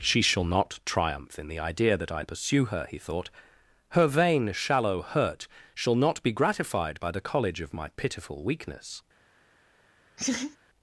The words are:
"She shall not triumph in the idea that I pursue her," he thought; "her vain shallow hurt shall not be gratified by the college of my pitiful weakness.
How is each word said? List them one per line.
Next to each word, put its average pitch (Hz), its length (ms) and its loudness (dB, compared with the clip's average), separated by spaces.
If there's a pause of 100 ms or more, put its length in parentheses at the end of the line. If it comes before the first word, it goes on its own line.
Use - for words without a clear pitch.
"She 117 200 4
shall - 200 2
not 90 400 2
triumph 76 540 -2
in 76 100 -12
the 80 120 -8
idea 85 360 2
that 85 160 -4
I 80 120 -4
pursue - 440 0
her," 104 240 -6
he - 80 -10
thought; 85 320 -6 (600)
"her 170 180 6
vain 143 460 4
shallow 107 480 0
hurt 95 460 -2 (280)
shall 120 200 2
not 143 280 2
be 127 80 2
gratified 104 720 0
by 87 100 -2
the 95 80 -4
college 95 400 0
of 80 140 -6
my 76 240 -6
pitiful 78 440 -6
weakness. - 600 -6 (1800)